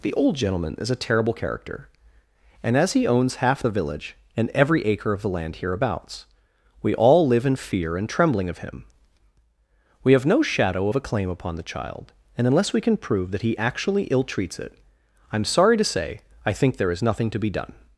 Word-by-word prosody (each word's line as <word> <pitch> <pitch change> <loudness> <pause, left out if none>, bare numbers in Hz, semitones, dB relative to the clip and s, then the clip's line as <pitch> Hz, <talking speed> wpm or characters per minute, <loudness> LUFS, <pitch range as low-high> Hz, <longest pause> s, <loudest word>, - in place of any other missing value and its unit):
"The - - -3
old 280 - +2
gentleman 95 - -2
is - - -4
a 125 - +1
terrible 115 -1 +1
character, - - -8 0.8
and 115 +2 +1
as 170 +7 +3
he 260 -2 +3
owns 125 +1 +2
half 130 +2 +1
the 125 - 0
village, 80 -8 -5 0.2
and 115 +1 0
every 145 +2 +3
acre 105 0 0
of 100 -1 -3
the 105 - -3
land 80 -3 -6
hereabouts, 90 0 -4 0.6
we - - 0
all 170 -3 +7
live 120 +1 +3
in 135 -1 +2
fear 85 -8 -4
and 105 +4 -4
trembling 135 - +2
of 85 - -9
him. - - -13 1.2
We 130 - +7
have 135 0 +5
no 225 - +5
shadow 95 - +1
of 105 - 0
a 135 - -2
claim 95 -3 -2
upon 85 -1 -8
the 80 - -8
child, - - -10 0.2
and 120 - 0
unless 165 +11 +3
we 225 - +2
can 225 -3 +2
prove 95 - -3
that 105 - -4
he 115 -1 -1
actually 195 - -1
ill 130 0 +1
treats 100 -8 -6
it, - - -12 0.6
I'm 110 0 -1
sorry 200 - +5
to 215 - +3
say 205 - -3 0.2
I - - +1
think 130 -3 +1
there - - 0
is 85 - -6
nothing 115 0 0
to - - -5
be 110 - -1
done." 90 - -7
115 Hz, 210 wpm, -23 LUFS, 95-140 Hz, 1.2 s, all